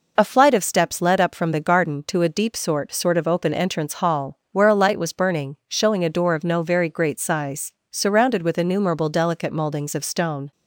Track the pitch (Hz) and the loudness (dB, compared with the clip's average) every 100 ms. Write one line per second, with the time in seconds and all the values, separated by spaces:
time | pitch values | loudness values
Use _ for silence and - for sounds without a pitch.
0 | _ - 208 254 285 233 - 185 170 - | _ 0 2 6 6 4 0 0 0 0
1 | 180 185 175 - 165 151 156 175 165 143 | 0 2 0 0 -2 -2 2 2 2 -4
2 | 147 180 170 175 220 - - 147 123 - | -4 0 0 0 -2 -2 -2 -2 -4 -2
3 | 175 170 160 175 165 - 180 - 151 - | 0 0 0 0 0 0 -2 -2 -6 -2
4 | 175 151 139 - _ 190 208 208 196 196 | 0 0 -4 -12 _ 2 4 6 2 2
5 | 165 - 185 165 139 151 _ - 214 202 | -6 -2 0 0 -4 -10 _ 0 0 2
6 | 170 175 175 160 175 170 165 175 170 - | 0 0 0 0 0 -2 0 0 0 -2
7 | 160 127 - 156 143 143 - _ _ - | -2 -2 -4 -4 -4 -8 -12 _ _ -4
8 | 202 208 254 214 165 165 175 190 190 160 | 2 2 2 2 0 0 0 0 0 0
9 | 156 170 170 165 170 160 151 147 147 156 | 0 0 0 -2 -4 -4 -4 -4 -6 -6
10 | - - 170 143 143 _ | -6 -4 -4 -4 -10 _